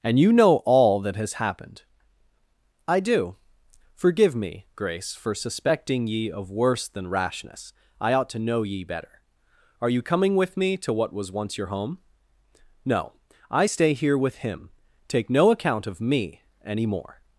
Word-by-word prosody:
"And 115 +3 +3
you 185 +9 +8
know 210 -9 +8
all 125 -5 +6
that 100 -1 -4
has 110 0 -4
happened?" - - -6 1.0
"I 175 +3 +3
do. 190 - 0 0.6
Forgive 180 - +4
me, 100 -3 -7
Grace, 85 +3 -6
for 110 -2 -5
suspecting 125 +1 -1
ye 110 0 -3
of 100 -2 -10
worse 120 +4 +1
than 95 -2 -10
rashness, 95 0 -5 0.3
I 115 +4 +1
ought 130 -1 +2
to 115 - -7
know 115 0 -1
ye 100 -2 -6
better. - - -10 0.6
Are 120 0 0
you 125 0 +1
coming 190 +7 +2
with 190 0 +1
me 190 0 +1
to 185 - -3
what 115 -3 -2
was 100 -1 -7
once 105 0 -5
your 100 -2 -6
home?" 100 - -6 0.8
"No. - - -1 0.4
I 190 - +4
stay 170 -7 +3
here 140 0 +1
with 135 -1 -1
HIM. - - -8 0.4
Take 120 +1 -1
no 170 - +7
account 110 - -1
of 100 -3 -9
me 120 - -2 0.2
any 105 +2 -3
more." 100 -5 -6
115 Hz, 170 wpm, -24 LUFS, 100-160 Hz, 1.0 s, you